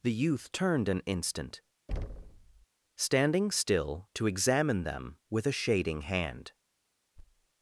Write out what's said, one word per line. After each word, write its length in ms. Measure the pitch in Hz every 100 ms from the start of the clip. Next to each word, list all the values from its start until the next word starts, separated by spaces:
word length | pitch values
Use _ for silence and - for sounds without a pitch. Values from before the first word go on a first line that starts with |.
The 80 | 127
youth 400 | 110 160 139 -
turned 340 | - 185 151 101
an 140 | 92
instant, 560 | - 92 - - 65 - _ _ - - - - - - - - _ _ _ -
standing 540 | - 135 143 175 208
still 580 | - - 92 71 80 -
to 120 | - 110
examine 580 | 95 123 135 151 101
them 340 | 78 69 62 - _
with 180 | 110 139
a 60 |
shading 480 | 131 - 101 80 78
hand. 500 | 76 92 80 62 64 _ _ _ _ _ _ - - _ _ _